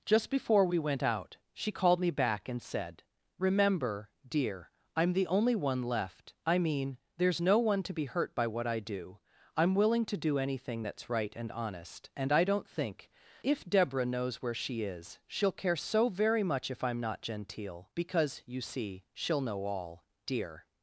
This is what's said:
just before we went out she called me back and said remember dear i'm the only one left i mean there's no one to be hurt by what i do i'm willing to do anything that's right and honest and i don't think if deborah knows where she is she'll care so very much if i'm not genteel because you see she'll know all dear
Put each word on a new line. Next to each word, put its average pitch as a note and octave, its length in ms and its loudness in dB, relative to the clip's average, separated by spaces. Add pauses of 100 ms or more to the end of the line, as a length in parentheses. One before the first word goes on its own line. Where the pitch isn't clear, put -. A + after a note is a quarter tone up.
just - 260 2
before A3 340 4
we F3 140 2
went D3 240 0
out A2 340 0 (160)
she - 180 -4
called F3+ 280 4
me F3 100 2
back B2 400 0
and A#2+ 100 -4
said F2 440 -6 (340)
remember F#3 720 2 (180)
dear G#2+ 440 -2 (240)
i'm F3 180 2
the F#3 140 2
only A3+ 280 2
one C3+ 280 0
left A2+ 500 -4 (100)
i F3 140 2
mean C#3 400 0 (200)
there's F3+ 220 2
no F3+ 200 4
one G#3+ 240 2
to F3+ 100 -8
be D#3 140 -2
hurt D#3 280 -2
by A#2+ 140 0
what A#2 180 -2
i A#2 140 0
do G2 400 -8 (380)
i'm F3+ 160 4
willing A3 320 2
to G#3 100 -4
do D3 220 0
anything C3 460 -2
that's - 260 -8
right A2 260 0
and A#2 160 -6
honest G2 640 -8
and C3+ 160 -2
i D#3+ 140 4
don't G3 240 -2
think - 420 -6 (320)
if C#4+ 220 0
deborah C#3+ 400 4
knows B2 360 -2
where A#2+ 140 -2
she A2+ 300 -4
is F2 420 -6
she'll - 240 0
care F3 240 0
so A3 340 2
very G#3+ 360 2
much C#3+ 260 0
if B2+ 140 -4
i'm A#2+ 160 0
not A2 200 -2
genteel G#2 760 -8
because E3+ 500 0
you B2 140 -6
see G2+ 420 -6 (100)
she'll D3+ 280 -2
know G2+ 240 -4
all F2+ 400 -6 (220)
dear F#2 380 -4 (180)